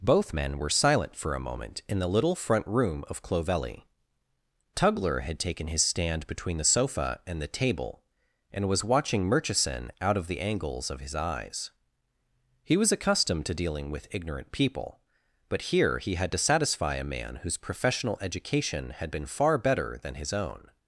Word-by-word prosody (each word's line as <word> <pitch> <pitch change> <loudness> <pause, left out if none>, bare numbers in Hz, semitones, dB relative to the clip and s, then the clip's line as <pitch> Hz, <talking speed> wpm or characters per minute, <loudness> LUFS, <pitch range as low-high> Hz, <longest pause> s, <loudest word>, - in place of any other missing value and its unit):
Both 205 - +4
men 70 -1 -3
were 75 +1 -4
silent - - +5
for - - -3
a 65 - -5
moment - - -8
in 100 - -1
the 90 - 0
little 110 - +3
front 110 - +1
room 100 - 0
of - - -7
Clovelly. 85 -2 -2 0.9
Tugler - - +2
had 80 -2 -6
taken 85 -3 -3
his 80 0 +4
stand 80 -3 +1
between 85 +4 -6
the 75 - -4
sofa 75 - +4
and 85 -4 -6
the 75 - -5
table, 130 -2 -2 0.5
and 100 0 -2
was 95 +1 +2
watching 125 -5 +2
Murchison - - +2
out 100 +3 +3
of 95 -5 -2
the 90 -1 -4
angles 90 -11 -3
of 70 -1 -9
his 70 0 -9
eyes. - - -4 0.9
He 155 +5 +4
was 220 +1 +6
accustomed 195 - +3
to - - -2
dealing 75 -4 -4
with 75 - -10
ignorant 80 -8 -7
people, 135 -2 -1 0.5
but - - -2
here - - +3
he - - -3
had - - -2
to - - -1
satisfy 75 -2 +3
a 65 - -4
man 60 -3 -7
whose - - -1
professional - - -1
education 105 - -2
had 75 +3 -8
been 75 -1 -5
far 150 - +3
better 135 - 0
than 70 - -9
his 75 +2 -5
own. 100 -2 -5
85 Hz, 180 wpm, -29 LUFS, 70-105 Hz, 0.9 s, was